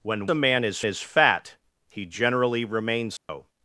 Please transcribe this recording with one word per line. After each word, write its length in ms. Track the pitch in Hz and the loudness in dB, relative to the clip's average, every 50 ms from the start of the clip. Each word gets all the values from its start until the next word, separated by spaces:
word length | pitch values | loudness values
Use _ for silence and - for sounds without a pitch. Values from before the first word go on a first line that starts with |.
| _ | _
When 260 | 107 110 104 101 - | -4 -4 -2 0 -2
a 60 | 170 | 0
man 300 | 156 143 131 127 127 120 | 2 2 2 2 2 0
is 160 | 107 95 - - | -2 -4 -2 -4
is 160 | 107 95 - | -4 -4 -4
fat 560 | - - - 160 156 127 95 87 _ - - _ _ _ _ _ _ | -10 0 4 6 6 6 4 2 _ -12 -20 _ _ _ _ _ _
he 200 | _ _ 107 98 | _ _ -14 -12
generally 580 | 87 82 95 117 120 123 127 123 123 120 117 120 | -12 -4 0 0 2 2 2 2 2 0 -2 -4
remains 500 | 104 110 110 110 113 113 117 117 110 - | -2 -4 -4 -2 -2 -2 -2 -4 -6 -8
so." 340 | - _ - 80 69 - _ _ _ | -12 _ -12 -14 -14 -14 _ _ _